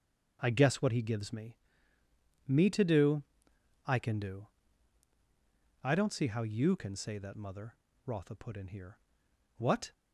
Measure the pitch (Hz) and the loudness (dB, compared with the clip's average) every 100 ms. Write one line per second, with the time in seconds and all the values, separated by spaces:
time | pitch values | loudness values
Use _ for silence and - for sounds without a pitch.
0 | _ _ _ _ 123 117 139 - 135 120 | _ _ _ _ -2 6 4 6 0 0
1 | 113 110 101 113 110 - _ _ _ _ | -2 -4 -4 -10 -12 -18 _ _ _ _
2 | _ _ _ _ - 135 196 208 180 156 | _ _ _ _ 2 4 4 4 4 6
3 | 147 151 - _ _ _ _ _ - 123 | 6 2 -4 _ _ _ _ _ -2 -2
4 | - 107 98 98 101 _ _ _ _ _ | 0 -4 -4 -10 -16 _ _ _ _ _
5 | _ _ _ _ _ _ _ _ 127 160 | _ _ _ _ _ _ _ _ -2 0
6 | 208 - 139 110 113 107 156 190 101 98 | 0 -2 -4 -2 -4 0 0 0 -4 -8
7 | - 104 98 101 101 95 113 _ _ _ | -8 -8 -10 -10 -12 -12 -14 _ _ _
8 | - 107 - 107 - 101 95 101 90 - | -8 -8 -8 -14 -12 -12 -10 -12 -14 -18
9 | _ _ _ _ _ _ 117 220 - _ | _ _ _ _ _ _ -2 0 -4 _
10 | _ | _